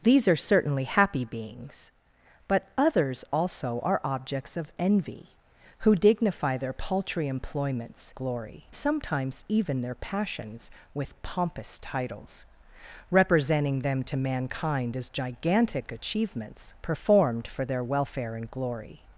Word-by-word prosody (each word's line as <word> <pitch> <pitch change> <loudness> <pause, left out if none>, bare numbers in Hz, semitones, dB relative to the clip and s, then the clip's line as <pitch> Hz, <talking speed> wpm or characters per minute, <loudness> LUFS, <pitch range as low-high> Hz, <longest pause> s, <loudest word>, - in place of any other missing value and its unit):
These 245 0 +7
are 175 - +8
certainly 145 -6 +3
happy 195 -3 +4
beings; 115 +3 -9 0.6
but 195 -1 +2
others 215 - +3
also 145 -6 0
are - - +2
objects 135 +1 -4
of 165 -2 -5
envy, 195 +2 0 0.5
who 215 - +7
dignify 205 - +4
their 130 0 -4
paltry 190 -4 -2
employments, 130 -2 -4
glory 120 -4 -7
sometimes 160 - -1
even 195 - +1
their 125 0 -5
passions, 120 - -5 0.2
with 140 -1 -7
pompous 175 -3 -4
titles, 125 -3 -6 0.7
representing 155 -7 +5
them 135 -1 0
to 130 - -3
mankind 130 0 -2
as 125 -1 -5
gigantic 140 - +1
achievements 120 - -4
performed 160 - +4
for 135 +7 -4
their 125 -1 -2
welfare 130 -3 -2
and 115 0 -8
glory. 120 -4 -7
140 Hz, 120 wpm, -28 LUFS, 125-180 Hz, 0.7 s, are